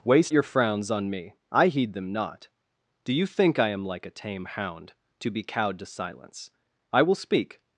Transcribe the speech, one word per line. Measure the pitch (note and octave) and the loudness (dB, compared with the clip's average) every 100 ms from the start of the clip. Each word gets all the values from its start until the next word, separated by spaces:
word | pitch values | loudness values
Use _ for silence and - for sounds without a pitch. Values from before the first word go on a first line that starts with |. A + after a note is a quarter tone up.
Waste | A#2 C#3 E3+ | 6 4 6
your | D3+ | 2
frowns | C3+ C3+ A#2 G#2 G#2 | 2 2 2 0 -2
on | G#2+ G2 | -2 -2
me | G2 F2 _ _ | -6 -10 _ _
I | B2 F3+ | 2 4
heed | C#3+ A#2 | 2 -2
them | G2 F#2 | -4 -6
not. | G#2 F#2+ D#2+ - _ _ _ _ _ | -4 -6 -8 -20 _ _ _ _ _
Do | - | -2
you | C#3 F#3+ | 0 0
think | - F#3 C#3+ | 4 4 4
I | A2 | 0
am | G2+ | -2
like | G2 F2+ | -6 -8
a | F#2+ | -12
tame | - G#2+ G2 | -12 -10 -10
hound, | F#2 - F#2+ E2 E2 _ _ _ | -8 -6 -8 -8 -18 _ _ _
to | A#2+ | -6
be | G#2+ | -6
cowed | G2 A#2 G#2 F2+ | -6 -2 -2 -4
to | G2 | -12
silence? | - F2+ B1+ - - - _ _ _ _ | -10 -10 -10 -20 -20 -20 _ _ _ _
I | A#2+ | 2
will | D#3+ | 4
speak. | G3 - F#3 F#2 - _ | 2 0 -2 -2 -12 _